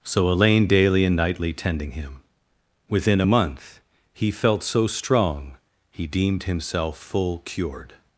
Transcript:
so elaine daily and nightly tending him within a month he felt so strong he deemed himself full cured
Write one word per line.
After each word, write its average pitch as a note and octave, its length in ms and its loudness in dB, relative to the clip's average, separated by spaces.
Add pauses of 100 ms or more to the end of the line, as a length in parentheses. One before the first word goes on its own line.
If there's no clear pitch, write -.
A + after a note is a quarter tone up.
so F#2 260 0
elaine G#2+ 380 4
daily F#2+ 380 4
and F#2 100 2
nightly E2+ 380 -2
tending D2+ 380 -6
him C2+ 300 -12 (680)
within G2+ 320 2
a F#2+ 60 4
month F#2 560 0 (320)
he G#2+ 180 -2
felt G#2+ 320 0
so A2 240 0
strong D2+ 720 -2 (340)
he E2+ 160 -8
deemed F#2+ 380 -2
himself E2 520 -4
full F2+ 420 -4
cured - 560 -8 (220)